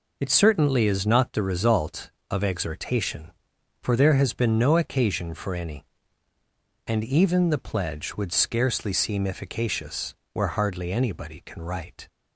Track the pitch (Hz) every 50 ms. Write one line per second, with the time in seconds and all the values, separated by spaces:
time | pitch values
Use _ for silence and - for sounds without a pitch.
0 | _ _ _ _ 139 - - - - 220 208 175 151 143 135 127 110 104 98 95
1 | 95 104 113 127 127 - - 113 98 95 90 90 98 117 113 90 78 76 - -
2 | - - _ _ _ _ - 95 101 98 90 87 - 82 78 - - - 123 117
3 | - - - 80 78 80 _ _ _ _ _ _ _ _ _ _ - - 120 113
4 | 139 156 147 135 139 123 - - 127 113 113 110 117 139 160 170 160 - - 135
5 | 123 107 92 - 87 82 80 - - 98 90 87 87 82 76 69 - _ _ _
6 | _ _ _ _ _ _ _ _ _ _ _ _ _ _ _ _ _ - 113 110
7 | 107 123 135 156 190 170 180 180 180 170 156 143 _ - - 104 90 78 76 78
8 | - - - - 101 90 - - - - - 117 123 131 - - - 104 92 -
9 | - - 104 98 98 98 92 - 98 - - - 117 110 - - 78 78 - -
10 | - - - _ _ _ _ 110 101 90 - - 107 104 90 90 90 87 95 117
11 | 123 110 87 - 82 78 76 71 _ - - 90 82 85 90 85 80 - _ -
12 | - - _ _ _ _ _